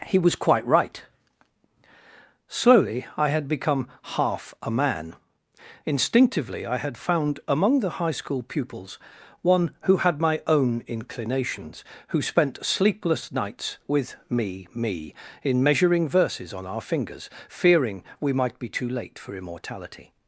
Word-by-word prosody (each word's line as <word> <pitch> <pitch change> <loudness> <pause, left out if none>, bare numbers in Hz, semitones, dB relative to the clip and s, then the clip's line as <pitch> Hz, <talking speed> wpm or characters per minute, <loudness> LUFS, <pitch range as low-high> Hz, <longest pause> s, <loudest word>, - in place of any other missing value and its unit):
He 190 - +4
was 175 -1 +4
quite - - +2
right. - - +2 1.4
Slowly 220 - +5
I 150 -1 +2
had 150 -1 -1
become 140 -3 -1
half - - -3
a - - -4
man. 115 - -1 0.7
Instinctively 160 - +3
I 125 +2 -1
had 140 -3 -5
found 155 -3 -1
among 205 - +3
the 190 -3 -3
High 165 -3 0
School 130 -1 -4
pupils 125 - -7 0.4
one 175 -2 +3
who 190 0 +5
had 175 -5 +2
my 160 -1 +1
own 130 -7 +2
inclinations, 120 +2 -5 0.2
who - - 0
spent - - 0
sleepless 190 -4 +1
nights - - -4
with 145 -3 -1
me 95 -7 -3
me 95 -11 -4 0.3
in 130 -2 +2
measuring 170 +2 +4
verses 180 - +1
on 95 -1 -9
our - - -5
fingers, - - -5 0.2
fearing 135 - +3 0.2
we 140 -2 0
might 125 -2 -1
be 120 - -7
too 125 - -3
late 125 -1 -6
for 100 - -11
immortality. 85 -3 -11
140 Hz, 140 wpm, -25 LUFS, 120-170 Hz, 1.4 s, Slowly